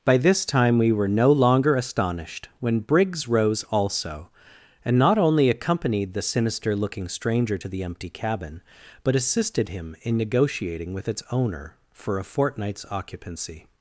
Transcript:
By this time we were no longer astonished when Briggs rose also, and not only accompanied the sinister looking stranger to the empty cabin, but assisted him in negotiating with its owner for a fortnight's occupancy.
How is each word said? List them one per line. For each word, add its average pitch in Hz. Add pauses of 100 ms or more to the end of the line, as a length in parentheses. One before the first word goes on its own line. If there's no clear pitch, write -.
By 131
this 175
time 120
we 113
were 104
no 113
longer 131
astonished 90 (100)
when 117
Briggs 165
rose 110
also, 87 (540)
and 123
not 170
only 156
accompanied 113
the 101
sinister 113
looking 101
stranger 113
to 95
the 95
empty 87
cabin, 87 (420)
but 131
assisted 135
him 82
in 117
negotiating 107
with 95
its 110
owner 101 (160)
for 98
a 95
fortnight's 104
occupancy. 85 (140)